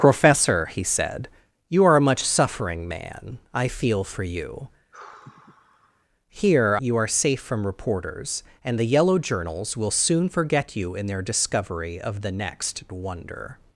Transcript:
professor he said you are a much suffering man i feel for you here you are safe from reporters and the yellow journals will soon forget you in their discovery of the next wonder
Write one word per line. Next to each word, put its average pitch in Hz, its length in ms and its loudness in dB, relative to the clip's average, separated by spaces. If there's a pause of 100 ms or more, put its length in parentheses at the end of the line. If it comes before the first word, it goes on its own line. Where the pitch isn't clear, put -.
professor 135 640 6
he - 180 -6
said - 460 -4 (400)
you 190 160 6
are 165 100 8
a 143 120 6
much 131 180 2
suffering 87 640 0
man - 500 -10 (160)
i 127 140 0
feel 110 360 0
for - 200 -6
you 87 460 -8 (1600)
here 123 500 4
you 120 180 0
are 110 100 2
safe 135 340 0
from 107 240 -4
reporters 92 800 -6 (200)
and 120 160 -2
the 117 60 2
yellow 160 320 4
journals 90 580 -4
will 107 220 -2
soon 170 320 2
forget 151 480 -2
you 90 180 -4
in 101 120 -4
their 98 160 -4
discovery 87 760 -2
of 101 220 -6
the 101 120 -4
next - 580 -6
wonder 92 680 -10 (160)